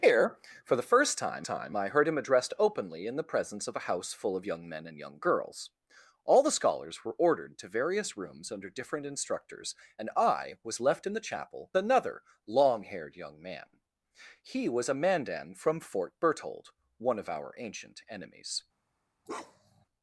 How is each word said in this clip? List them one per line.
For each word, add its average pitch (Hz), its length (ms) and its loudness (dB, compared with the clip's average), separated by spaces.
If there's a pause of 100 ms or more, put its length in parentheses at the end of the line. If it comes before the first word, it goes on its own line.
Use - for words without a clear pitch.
Here 220 380 6 (260)
for - 100 4
the - 160 -2
first 277 280 4
time 80 280 -4
time 69 300 -6
I 98 140 0
heard 147 180 6
Him 156 120 2
addressed 123 400 4
openly 101 480 0
in 123 80 -6
the 156 80 -4
presence 104 440 -2
of 117 80 -8
a - 120 -6
house 92 260 -2
full 95 240 -2
of 95 100 -4
young 85 220 -6
men 80 180 -10
and 80 140 -14
young 71 200 -14
girls! - 520 -2 (540)
All 214 180 8
the 302 80 4
scholars 78 540 0
were 113 100 -4
ordered 87 440 2
to 101 100 -14
various 165 480 -2
rooms 82 340 -10
under 98 180 -10
different 139 360 -8
instructors, - 680 -6 (240)
and 110 200 -8
I 82 380 2 (100)
was 113 160 -6
left 147 260 2
in 196 60 -4
the 220 80 -4
chapel 73 540 -10
another - 480 2 (240)
long 117 380 4
haired 87 320 -10
young 78 260 -14
man. 85 220 -12 (760)
He 254 280 -4
was 120 180 0
a 139 80 0
Mandan 107 600 -2
from 160 260 0
Fort - 400 -4
Berthold, - 500 -2 (280)
one 113 200 0
of 92 100 -8
our 76 280 -6
ancient - 520 -14
enemies. - 540 -10 (1400)